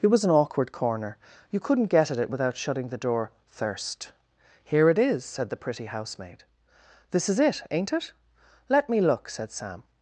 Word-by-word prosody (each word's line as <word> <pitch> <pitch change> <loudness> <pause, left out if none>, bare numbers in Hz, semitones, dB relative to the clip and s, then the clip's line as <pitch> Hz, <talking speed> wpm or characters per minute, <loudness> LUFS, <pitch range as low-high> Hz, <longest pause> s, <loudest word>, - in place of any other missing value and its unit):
It 210 - +7
was 230 0 +5
an 185 - +4
awkward 150 -3 +3
corner. 110 -3 -3 0.3
You 200 - -1
couldn't 250 +2 +2
get 160 -5 +5
at 140 - -4
it 120 - -2
without 130 -2 -1
shutting 130 0 -4
the 125 0 -8
door 115 -3 -2 0.2
thirst. - - -6 0.5
'Here 155 +2 +5
it 165 - +4
is,' 225 - +2
said 125 -5 -5
the - - -5
pretty 120 -2 -8
housemaid. 105 -4 -10 0.7
'This 180 +2 0
is 200 - +1
it, 295 -1 +3
ain't 175 - -1
it?' 325 +1 -2 0.6
'Let 285 -1 +4
me 225 -2 +3
look,' 175 - +2
said 110 -1 -8
Sam. 95 -5 -10
140 Hz, 190 wpm, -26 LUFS, -, 0.7 s, It